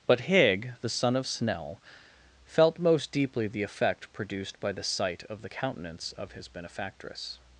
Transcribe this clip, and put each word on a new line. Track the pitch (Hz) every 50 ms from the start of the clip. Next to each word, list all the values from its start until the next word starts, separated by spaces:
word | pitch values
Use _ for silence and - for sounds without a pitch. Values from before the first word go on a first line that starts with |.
| _
But | - 123 120
Higg, | 120 151 190 185 147 110 95 98 117 127 120 -
the | - 117
son | - - - 120 123
of | 131 127
Snell, | - - - 120 113 92 87 78 71 90 - _ - - - - - - - - - _ _ -
felt | - - - 160 165 165 -
most | 175 165 165 147 - -
deeply | - 139 139 131 - 123 110 101
the | 110 107
effect | 101 98 - - 123 104 92 - - -
produced | - - 110 95 101 98 98 - - _
by | - 101
the | 98 101 98
sight | - - - 104 92 85 - - -
of | 110 101
the | -
countenance | 95 - - - 135 - - 87 82 82 82 - - -
of | - 101 -
his | - 98 - -
benefactress. | - 87 85 85 - - 101 95 - _ - - - - - - - - - - -